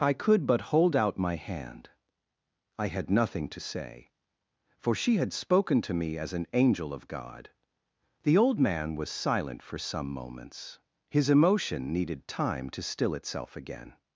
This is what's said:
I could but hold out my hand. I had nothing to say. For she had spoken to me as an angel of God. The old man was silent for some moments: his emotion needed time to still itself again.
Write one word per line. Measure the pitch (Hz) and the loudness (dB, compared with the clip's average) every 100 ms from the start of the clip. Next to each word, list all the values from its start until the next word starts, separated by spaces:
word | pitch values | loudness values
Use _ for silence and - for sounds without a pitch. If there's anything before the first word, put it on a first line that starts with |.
I | 143 | 0
could | 139 - 214 135 | 2 4 4 4
but | 120 104 | 2 4
hold | 156 175 | 4 4
out | 139 107 - | 4 2 2
my | 90 | -2
hand. | 85 - 85 62 58 - _ _ _ _ _ _ _ _ - | -2 -4 -8 -8 -14 -18 _ _ _ _ _ _ _ _ -6
I | 107 | -4
had | 90 82 | -2 2
nothing | 104 120 90 71 | 2 2 -2 -6
to | - | -8
say. | - - 65 60 _ _ _ _ _ _ _ _ | -10 -8 -10 -14 _ _ _ _ _ _ _ _
For | - | -2
she | 113 - 214 | 0 2 2
had | 120 | 0
spoken | - - 185 196 135 | -4 2 2 4 2
to | - | 2
me | 87 82 78 | -2 -2 -4
as | 78 | -4
an | 87 85 | -4 0
angel | 123 131 90 76 | 4 4 4 -2
of | 69 - | -8 -8
God. | 71 60 58 60 _ _ _ _ _ _ _ | -10 -10 -14 -18 _ _ _ _ _ _ _
The | 151 | 2
old | 170 254 214 | 4 4 4
man | 120 82 78 | 2 2 -2
was | 76 76 | -4 -6
silent | - - 113 71 60 | -4 -2 0 -2 -8
for | - - | -10 -8
some | - 82 71 | -6 -6 -4
moments: | 67 64 62 60 - - - _ _ _ | -6 -10 -12 -14 -16 -18 -20 _ _ _
his | 147 135 | 0 4
emotion | 143 170 208 - 71 65 | 6 6 4 0 -4 -2
needed | 85 80 73 - | -2 -2 -6 -8
time | - 143 71 67 | -4 -2 -2 -6
to | - | -8
still | - - 113 | -8 -2 -2
itself | 73 - 76 60 | -2 -6 -8 -8
again. | - 65 60 58 - _ | -12 -12 -12 -14 -20 _